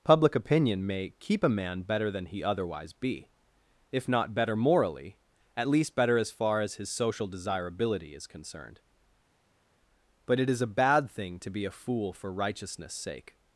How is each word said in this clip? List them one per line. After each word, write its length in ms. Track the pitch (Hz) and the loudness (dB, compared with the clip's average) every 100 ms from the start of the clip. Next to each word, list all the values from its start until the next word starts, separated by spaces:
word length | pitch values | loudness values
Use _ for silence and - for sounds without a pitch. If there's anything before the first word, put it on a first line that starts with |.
Public 320 | - 160 151 | 6 6 8
opinion 500 | 127 - 156 135 95 | 4 2 4 4 2
may 280 | 98 95 95 _ | -2 -4 -6 _
keep 240 | - 208 | -2 2
a 60 | 156 | 2
man 340 | 104 90 90 | 2 -2 -6
better 260 | 92 107 107 | -2 0 0
than 180 | 98 87 | -2 -6
he 160 | 98 | -4
otherwise 500 | 90 98 90 76 80 | -2 -2 -4 -6 -12
be 360 | - 127 76 - _ _ _ _ _ _ | -6 -4 -4 -10 _ _ _ _ _ _
if 160 | 131 123 | -4 0
not 260 | 123 107 | 0 0
better 220 | 110 113 | 0 0
morally, 640 | 107 123 175 101 67 76 - _ _ _ | 2 4 4 2 -2 -12 -16 _ _ _
at 120 | - 123 | -4 2
least 280 | 151 156 | 2 2
better 220 | - 120 120 | 2 4 4
as 140 | 110 | 2
far 300 | - 110 107 | 0 0 2
as 140 | 104 | 0
his 140 | - 101 | -6 -10
social 380 | - 117 - 101 | -2 -2 0 -6
desirability 880 | 92 92 95 87 90 117 98 78 | -6 -4 -4 -4 -2 0 0 -4
is 100 | 73 | -14
concerned. 540 | - 80 - 80 60 - _ _ _ _ _ _ _ _ _ _ _ _ _ _ - | -16 -16 -14 -14 -16 -20 _ _ _ _ _ _ _ _ _ _ _ _ _ _ 0
But 140 | 123 | 2
it 100 | 127 | 2
is 120 | 120 | 2
a 40 | 120 | 0
bad 440 | 101 131 151 139 | 2 4 4 2
thing 300 | - 92 87 | -8 -8 -8
to 100 | 113 | -8
be 140 | 98 | -6
a 80 | 98 | -6
fool 400 | - - 120 98 | -6 -4 -2 -2
for 200 | - 98 | -6 -8
righteousness' 640 | 92 101 101 98 - 76 | -4 -4 -4 -12 -12 -12
sake. 440 | - 95 65 - _ _ | -10 -8 -10 -14 _ _